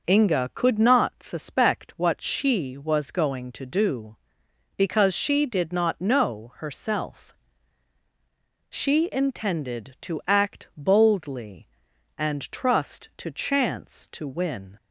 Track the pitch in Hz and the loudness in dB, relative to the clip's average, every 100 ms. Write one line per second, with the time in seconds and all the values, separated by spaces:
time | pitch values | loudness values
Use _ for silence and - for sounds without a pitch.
0 | - 202 208 143 127 - 247 214 226 254 | 4 4 4 2 -2 0 0 4 4 6
1 | 165 _ - 165 - - 220 123 - - | 4 _ -10 -8 -4 2 2 2 -8 -2
2 | 175 - - - 277 226 135 135 151 151 | 0 0 -4 -2 0 0 -2 -6 -2 0
3 | 139 - 151 131 123 - 131 170 214 127 | 0 -2 -2 -2 -8 -10 -4 0 0 -2
4 | 107 117 _ _ _ _ _ - 196 220 | -8 -18 _ _ _ _ _ -2 0 4
5 | 196 - - 285 294 185 165 175 175 - | 2 2 0 0 0 -2 -2 0 0 0
6 | 190 277 180 107 117 - 151 - - 208 | 0 2 2 -2 -12 -10 -8 -6 -2 -2
7 | 87 - - _ _ _ _ _ _ _ | -4 -10 -20 _ _ _ _ _ _ _
8 | _ _ _ _ _ _ _ - - 302 | _ _ _ _ _ _ _ -2 2 2
9 | 330 277 277 - 214 165 127 120 107 - | 2 0 -2 0 -2 -2 -2 -6 -8 -14
10 | - 160 - 202 202 - - - 147 208 | -6 -4 0 2 0 -4 -20 -4 4 6
11 | 220 202 147 131 110 87 - _ _ _ | 6 4 -4 -8 -8 -14 -20 _ _ _
12 | _ - 151 147 - - 254 196 - - | _ -4 -4 -2 -6 -4 0 0 -2 -10
13 | - - 170 - - 277 226 110 - - | -12 -10 -10 -6 -2 0 0 -4 -10 -16
14 | - - 147 143 180 113 95 98 _ | -14 -10 -8 -4 -4 -4 -10 -18 _